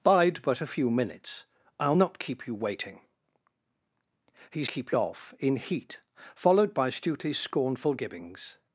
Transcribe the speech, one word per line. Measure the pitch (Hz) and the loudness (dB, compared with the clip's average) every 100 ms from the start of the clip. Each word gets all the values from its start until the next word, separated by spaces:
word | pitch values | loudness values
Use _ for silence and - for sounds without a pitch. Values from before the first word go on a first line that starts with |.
Bide | - 190 175 165 | 6 6 4 2
but | - 127 | -2 -2
a | 143 | -4
few | - 127 | -2 0
minutes. | 120 110 - - - - _ _ - | 2 0 -6 -16 -16 -20 _ _ -4
I'll | 143 | 2
not | 160 185 - | 4 2 0
keep | - 127 - | -10 -8 -8
you | |
waiting!" | 107 107 98 - - _ _ _ _ _ _ _ _ _ _ _ _ _ _ - | -4 -4 -4 -10 -14 _ _ _ _ _ _ _ _ _ _ _ _ _ _ -14
He | 160 135 | -8 -6
keep | - 123 | -6 -2
off, | 123 92 - - - | 0 0 -6 -20 -4
in | 135 135 | -2 -2
heat, | - 170 - - _ _ - | -2 -6 -6 -20 _ _ -20
followed | - 175 190 208 | 0 4 6 4
by | 180 127 | 2 -2
Stuteley's | - 170 151 156 143 | -2 -4 -2 -4 -4
scornful | - 151 131 127 151 | -2 0 0 0 -2
gibings. | 131 110 87 85 92 - - _ | -2 -6 -8 -14 -16 -18 -20 _